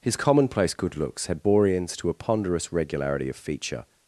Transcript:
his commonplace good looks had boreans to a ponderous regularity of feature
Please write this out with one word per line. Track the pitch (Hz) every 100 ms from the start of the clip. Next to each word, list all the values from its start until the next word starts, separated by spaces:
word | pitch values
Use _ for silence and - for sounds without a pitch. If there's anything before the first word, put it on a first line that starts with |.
his | 120 -
commonplace | 147 143 131 107 87
good | - 92 78
looks | 69 - -
had | 80
boreans | 104 104 101 90 90 -
to | 87
a |
ponderous | - - 110 95 87 -
regularity | 85 78 73 69 69 65
of |
feature | 64 - 73 - 62 - _